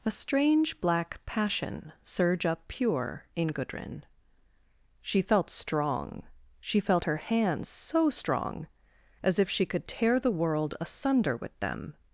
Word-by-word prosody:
A 220 - 0
strange 305 +7 +3
black 170 -1 0
passion 210 -7 -2
surge 180 -1 +1
up 165 -1 -1
pure 155 - -2
in 165 -2 0
Gudrun. 155 - -7 1.0
She 195 - +2
felt 195 -2 +2
strong. 150 -2 -2 0.4
She 210 - +2
felt 185 -3 +2
her 155 -1 0
hands 215 -3 0
so 325 -1 +2
strong, 260 - -2 0.6
as 190 +1 +2
if 195 -2 +4
she 190 - +2
could 175 -1 -4
tear 235 +2 +3
the 255 -1 +2
world 155 -5 0
asunder 235 - +1
with - - -11
them. - - -5
185 Hz, 140 wpm, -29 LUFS, 165-230 Hz, 1.0 s, if